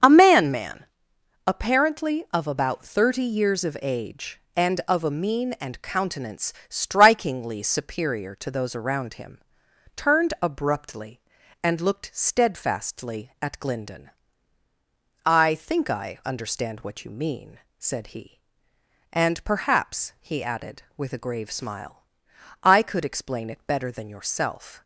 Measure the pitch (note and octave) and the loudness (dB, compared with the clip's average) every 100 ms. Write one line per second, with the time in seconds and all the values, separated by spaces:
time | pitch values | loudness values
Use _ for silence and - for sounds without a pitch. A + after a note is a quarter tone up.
0 | C4 D#4 F#4+ D4+ D3+ B2+ F2+ - - _ | 10 12 12 10 6 -2 -6 -12 -20 _
1 | _ _ _ _ - F#3+ A3 C4 D#4 D4+ | _ _ _ _ -4 -2 2 2 2 0
2 | D#4 D4+ - E3+ D3+ C#3 C3 - - - | -2 -2 -2 -2 -2 0 0 -2 -4 2
3 | A#3+ B3+ B3 G#3+ G3+ F#3+ F3+ D3 C#3 B2 | 2 2 -2 0 0 0 -4 -4 -4 -4
4 | G2+ - - - _ - F3+ F3+ - F3+ | -6 -12 -16 -16 _ 0 0 0 0 0
5 | D#3+ D3 G3 A3+ B3+ - C3+ B2 - F#3 | 0 -2 -2 -2 -4 -6 -10 -10 -6 -4
6 | F#3+ D3+ A#2+ G2 - - - - - G3 | -4 -6 -10 -8 -10 -10 -14 -10 -4 8
7 | G#3+ A3+ C#3+ B2+ A#2 G#2+ G#2 - - - | 8 8 -2 -6 -6 -6 -4 -4 -6 -6
8 | D#3+ A2+ F#2+ G2+ - C3 B2 A#2+ A#2 C#3 | -4 -4 -8 -8 -6 -4 -4 -4 -4 -4
9 | B2+ - - - _ _ _ _ - - | -6 -12 -18 -20 _ _ _ _ -20 -4
10 | C#4+ D#4 E4+ - F3 C#3 D3 D3 - G#2+ | 2 2 2 0 -4 -2 -2 -2 -4 -14
11 | A2 A#2+ _ _ _ _ E3+ E3 F3+ G3+ | -14 -16 _ _ _ _ -2 0 -2 -2
12 | - - - - A#3 F3 - F#2+ - - | -10 -6 -2 2 2 0 -4 -4 -6 -10
13 | B2 A2+ A2+ _ C#3+ - C#3 A#2 G#2 F#2 | -8 -8 -10 _ -8 -6 -6 -4 -8 -16
14 | C#2 _ _ _ _ _ _ _ _ _ | -20 _ _ _ _ _ _ _ _ _
15 | _ _ E3 E3 D#3+ D#3+ - E4+ - G#2+ | _ _ 2 6 4 2 -2 -2 0 -4
16 | G2+ - C3 C3 A2+ - A#2 A2 G#2 - | -6 -10 -8 -8 -8 -6 -6 -6 -12 -12
17 | A2+ A2 D#3+ A#2 G2+ - _ _ - B2 | -14 -8 -6 -6 -12 -20 _ _ -8 -8
18 | A2 A2+ - _ _ _ _ _ _ _ | -8 -16 -16 _ _ _ _ _ _ _
19 | _ E3 E3 E3 - G#3 - G#3 - - | _ 0 0 0 -2 -2 2 0 0 -10
20 | - _ - D3 A#2+ A#2 - - _ - | -10 _ -8 -6 -6 -8 -10 -16 _ -10
21 | C3+ B2 B2+ A#2 G#2+ - A#2 G2+ - - | -8 -6 -6 -6 -8 -8 -10 -10 -14 -18
22 | _ _ _ _ - - F#3 G3 A3+ F#3+ | _ _ _ _ -20 0 6 6 4 -4
23 | D3+ - - B2 A2+ A2+ - C#3 B2+ A#2 | -4 -8 -8 -8 -8 -12 -4 -4 -4 -8
24 | G#2+ G2+ - - C3+ - - - | -14 -10 -8 -4 -4 -6 -18 -20